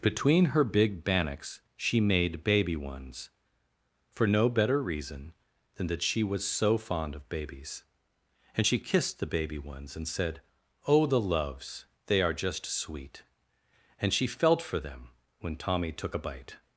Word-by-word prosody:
Between 150 - +5
her 155 -3 +4
big 105 - +2
bannocks 85 -7 -1 0.2
she 115 - +2
made 90 -5 +2
baby 100 -4 +3
ones, 65 -3 -10 0.8
for 115 - +1
no 105 +3 +4
better 120 +4 +2
reason 75 - -7 0.4
than - - -4
that 85 -3 -4
she 110 - +2
was 100 -1 -1
so 110 +2 +3
fond 80 -9 -4
of 75 -1 -15
babies, 70 -3 -8 0.7
and - - +3
she - - +4
kissed - - 0
the - - -2
baby 80 -2 -3
ones 70 0 -12
and 80 0 -7
said, 80 -1 -3 0.5
"Oh, 150 +1 +6
the 135 -4 +3
loves, 75 - -3 0.2
they 100 -2 +3
are 85 -2 +2
just - - -4
sweet!" 70 -3 -5 0.8
and 100 -1 +1
she 130 - +3
felt 165 +6 +3
for - - -4
them 60 0 -13 0.3
when 80 -2 -7
Tommy 90 -2 -2
took 80 - -6
a - - -2
bite. - - -10
90 Hz, 160 wpm, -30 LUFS, 75-110 Hz, 0.8 s, Oh